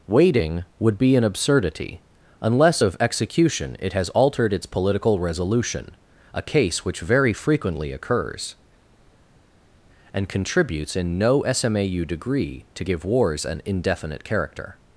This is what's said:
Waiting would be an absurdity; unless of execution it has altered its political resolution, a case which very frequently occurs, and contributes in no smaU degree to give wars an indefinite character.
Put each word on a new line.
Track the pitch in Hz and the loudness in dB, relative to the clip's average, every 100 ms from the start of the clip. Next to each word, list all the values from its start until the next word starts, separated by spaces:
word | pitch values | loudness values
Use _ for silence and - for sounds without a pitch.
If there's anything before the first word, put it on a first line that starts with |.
| - | 4
Waiting | 113 180 127 78 82 90 _ | 4 6 4 0 -4 -8 _
would | 110 101 | 0 4
be | 131 | 4
an | 131 | 4
absurdity; | 110 95 - 143 85 - - - _ _ _ _ | 2 0 2 2 2 -6 -12 -12 _ _ _ _
unless | 113 123 165 160 | 0 4 4 4
of | 104 - | 0 2
execution | 117 - 110 - 165 - 67 117 | -2 0 -2 2 2 0 -8 -6
it | 95 | -4
has | 92 90 | -2 0
altered | 117 139 - 113 | 2 2 2 0
its | 95 | 0
political | - 98 95 98 113 101 | -4 -2 0 2 2 2
resolution, | 87 85 90 120 110 - - - _ _ - | 0 -2 0 0 0 -6 -10 -20 _ _ -10
a | - | -10
case | - 156 95 - | 0 2 2 -2
which | 95 - | -6 -6
very | 82 127 135 | 0 2 2
frequently | 101 - 151 101 78 73 | 0 0 0 0 -4 -6
occurs, | 67 - 120 76 50 - - _ _ _ _ _ _ _ _ _ _ _ _ _ _ - | -8 -2 -2 -2 -8 -12 -14 _ _ _ _ _ _ _ _ _ _ _ _ _ _ -8
and | 98 98 | -6 -2
contributes | 101 92 180 160 78 76 92 | -2 0 0 0 -2 -4 -2
in | 87 87 | -2 2
no | 110 139 | 2 2
smaU | 120 127 117 104 98 90 78 | 0 -2 0 0 0 -2 -4
degree | 85 120 139 80 65 - | -6 -2 -2 -2 -6 -16
to | - | -10
give | 87 87 | -4 -4
wars | 90 127 98 76 | 0 2 2 0
an | - 80 - | -6 -6 -4
indefinite | 95 90 87 78 73 | -2 -2 -4 -6 -10
character. | - 107 73 - - - _ | -4 -4 -4 -8 -16 -18 _